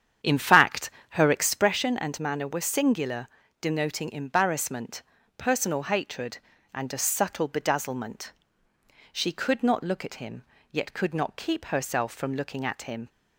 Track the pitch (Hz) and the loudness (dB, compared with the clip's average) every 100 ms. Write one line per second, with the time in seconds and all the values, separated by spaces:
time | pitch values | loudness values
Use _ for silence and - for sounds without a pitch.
0 | _ _ - 143 - 175 139 - - - | _ _ 0 0 8 8 8 0 -10 -14
1 | _ - 151 - - - 202 - 247 247 | _ 4 4 4 0 2 2 2 -2 -2
2 | 143 143 151 143 143 165 - - 277 208 | -4 -4 -4 -2 -4 -4 -2 2 2 2
3 | 131 120 127 _ _ _ 160 156 151 - | -2 -4 -8 _ _ _ -2 0 0 -2
4 | 160 151 139 180 190 156 - 123 117 - | -6 -6 0 2 2 0 -4 -6 -8 -12
5 | _ _ _ - 247 254 190 143 147 202 | _ _ _ -4 0 0 0 -2 0 -2
6 | - - 123 - _ _ _ 131 131 135 | -2 -8 -8 -10 _ _ _ -8 -6 -2
7 | - - 190 - 151 151 156 143 139 127 | -2 0 0 0 -2 0 0 0 0 -6
8 | 113 - - _ _ _ _ _ _ _ | -6 -10 -16 _ _ _ _ _ _ _
9 | - - 180 - - 262 247 240 175 185 | -14 -4 -4 -2 0 2 2 2 0 -4
10 | - - 113 120 _ _ _ 147 - - | -6 -10 -12 -12 _ _ _ -4 -4 -2
11 | 180 160 147 - - 320 - 143 - 131 | -2 0 -4 -4 -4 -4 -2 -4 0 -2
12 | 117 - 135 135 143 135 131 - - 117 | -2 -4 -4 -4 -4 -4 -4 -6 -10 -10
13 | 120 _ _ | -10 _ _